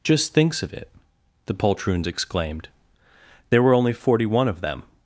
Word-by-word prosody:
"Just 155 0 +2
thinks 155 +1 +2
of - - -8
it!" - - -14 0.5
the - - -4
poltroons 95 -3 -1
exclaimed, 80 -2 -5 0.8
"there 120 - +5
were 130 +1 +6
only 125 -1 +3
forty 115 -1 +1
one 120 +4 +1
of 90 -8 -5
them!" 70 -5 -6
115 Hz, 165 wpm, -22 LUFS, 90-130 Hz, 0.8 s, were